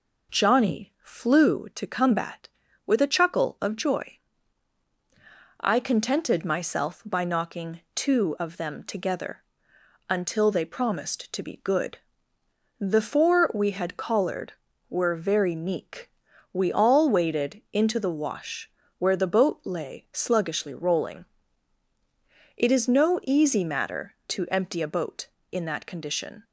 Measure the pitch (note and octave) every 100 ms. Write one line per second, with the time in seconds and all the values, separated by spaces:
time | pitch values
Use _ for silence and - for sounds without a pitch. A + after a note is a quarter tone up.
0 | _ _ _ - G3+ C4 G3+ - - _
1 | - - A#3 D4 C#4 - - - - -
2 | C4 G3 E3 - - _ _ _ - A3
3 | C#4 - F4 G3 C3 - G#3 A3 D4+ A#3
4 | - _ _ _ _ _ _ _ _ _
5 | _ _ - - - _ - A#3 A#3+ A3
6 | A3 D4 D#4+ F3 D3+ D#3 F3 D#3+ D3+ -
7 | G3+ F3+ F3 E3+ E3+ E3+ E3 E3 _ -
8 | - C4 F#3 - E3+ E3+ D#3 C#3+ - F3+
9 | F#3 F3+ - - _ _ _ _ _ _
10 | - F3+ F3 A3 G#3+ G3 D#3+ - A#3+ F3
11 | - - - - - - - F#3+ - -
12 | _ _ _ _ _ _ _ _ G3 G#3+
13 | A3 D4 E4 F4 F4 G#3 G3+ F#3+ F3 -
14 | - A3+ F3+ - - - _ _ _ F3+
15 | F3 E3 E3+ G#3 F#3 D#3+ E3+ F#3 _ -
16 | - _ _ - _ F#3+ F3+ - A3+ C#4
17 | D#4 G3 E3 D#3 C#3+ - _ G#3 A3 A3+
18 | G3 D#3 D3 - - - - _ _ _
19 | F#3 F#3 F3+ G#3+ D4 - - F3+ C#3 -
20 | _ - - A3+ F#3+ D#3 D3 C3 F3 E3+
21 | G#2 - - _ _ _ _ _ _ _
22 | _ _ _ _ _ - A#3+ C4 A3 B3+
23 | D#4+ F4+ - C#4 D4+ G#3+ E3+ C#3 G#2+ D#2+
24 | - _ - - F3+ F#3+ F#3 F3 D#3 F3
25 | D3 - - _ _ F#3 E3 D3+ - F3
26 | D3+ - - - _